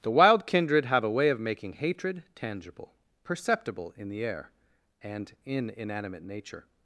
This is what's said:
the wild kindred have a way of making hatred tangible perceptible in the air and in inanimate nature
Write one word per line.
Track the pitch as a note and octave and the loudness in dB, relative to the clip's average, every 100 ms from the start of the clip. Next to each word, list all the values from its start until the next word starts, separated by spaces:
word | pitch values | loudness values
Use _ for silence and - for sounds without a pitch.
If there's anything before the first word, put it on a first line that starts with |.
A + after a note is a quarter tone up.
the | A2+ | 2
wild | B2 F#3+ A3 - | 6 8 8 4
kindred | F3+ E3 D3+ | 2 4 2
have | B2 C3 | 4 2
a | A2 | 2
way | A#2 D3 | 2 2
of | B2 | 2
making | A2+ G#2+ G2 | -2 -4 -8
hatred | E2 D3+ F3+ F#3 F3+ - | -6 -6 -4 -6 -8 -14
tangible | - A2+ G2+ E2+ - - _ _ _ | -10 -8 -8 -12 -16 -18 _ _ _
perceptible | - F3 - A3+ - F#2 E2+ | -6 -4 0 0 -2 -8 -10
in | - G2+ | -10 -8
the | G#2 | -4
air | A#2 E2 - _ _ _ _ _ | -4 -6 -12 _ _ _ _ _
and | G#2 G#2 G2+ - | -10 -10 -10 -14
in | - C3+ A2+ | -6 -6 -6
inanimate | A2+ G#2+ G#2 G2+ F2+ | -8 -8 -8 -8 -10
nature | F2 G#2 - E2+ _ _ | -12 -14 -12 -18 _ _